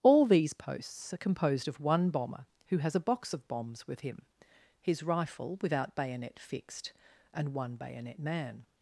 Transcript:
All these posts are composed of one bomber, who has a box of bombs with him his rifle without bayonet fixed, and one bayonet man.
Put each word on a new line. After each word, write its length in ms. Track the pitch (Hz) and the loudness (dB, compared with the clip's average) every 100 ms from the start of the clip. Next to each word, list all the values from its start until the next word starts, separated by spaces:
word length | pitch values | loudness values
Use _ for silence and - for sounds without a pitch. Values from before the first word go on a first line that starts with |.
All 220 | 254 294 | 10 10
these 280 | 262 180 151 | 8 6 6
posts 600 | - - 135 - - - | -4 -8 -8 -8 -12 -12
are 40 | 180 | -4
composed 500 | 190 185 156 135 151 | -2 2 2 2 -2
of 120 | 135 | -4
one 300 | 147 165 180 | 2 2 2
bomber, 360 | 147 120 131 - _ _ | 0 -4 -10 -16 _ _
who 100 | 180 | 0
has 180 | 156 | 2
a 40 | 175 | 0
box 360 | 170 240 - | 0 -2 -2
of 140 | 151 _ | -8 _
bombs 400 | 120 117 113 - | -8 -6 -12 -10
with 140 | 120 | -8
him 220 | 135 113 _ _ - - _ _ | -8 -10 _ _ -20 -20 _ _
his 220 | - 160 | -2 -2
rifle 540 | 160 170 156 - 123 190 | 0 0 -2 -6 -8 -4
without 340 | 190 147 135 | 0 0 -2
bayonet 440 | - 135 123 120 - | -4 -4 -6 -10 -14
fixed, 540 | - 131 - - - _ - - _ | -10 -10 -10 -14 -16 _ -20 -20 _
and 200 | 156 147 | -6 -4
one 220 | 139 123 | -4 -6
bayonet 440 | 120 127 123 120 143 | -8 -10 -10 -12 -8
man. 460 | 151 165 131 113 - _ | -6 -4 -6 -12 -18 _